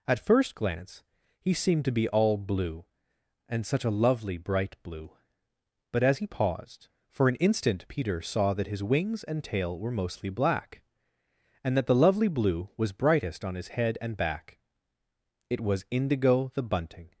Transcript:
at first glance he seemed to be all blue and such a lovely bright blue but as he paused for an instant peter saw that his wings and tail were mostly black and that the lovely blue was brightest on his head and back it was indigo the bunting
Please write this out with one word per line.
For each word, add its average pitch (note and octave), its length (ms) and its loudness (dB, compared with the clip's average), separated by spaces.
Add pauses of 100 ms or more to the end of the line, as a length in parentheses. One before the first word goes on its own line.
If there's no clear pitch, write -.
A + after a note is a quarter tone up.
at B2+ 120 2
first B3+ 360 4
glance F2+ 480 -4 (360)
he F#3 140 0
seemed D#3+ 320 2
to C3+ 60 2
be A2+ 180 0
all G#2+ 280 2
blue F#2 480 -4 (640)
and A#2 180 -4
such - 180 -2
a G#2+ 140 0
lovely G#2+ 400 2
bright F#2+ 460 -2
blue D#2+ 340 -12 (760)
but A#2+ 120 0
as C3+ 160 2
he G#3 80 -6
paused - 600 -4 (220)
for - 180 2
an B2+ 80 2
instant C#3 520 0
peter G2+ 340 -4
saw G2+ 320 0
that G2 180 -2
his G2 120 -4
wings E3+ 420 0
and D#3 180 -6
tail F2+ 340 -4
were G#2+ 140 -6
mostly G2 380 -4
black A#2+ 520 -2 (840)
and C3 140 2
that C3 80 2
the B2+ 160 4
lovely G3 280 4
blue G2+ 480 0
was A2+ 140 0
brightest C#3 540 0
on F#2 80 -4
his F2+ 160 -8
head A#2 320 -2
and A#2 160 -6
back D#2+ 400 -4 (920)
it B2 120 -2
was G2+ 320 -2
indigo C3 640 2
the C3+ 80 -2
bunting F2 460 -4 (100)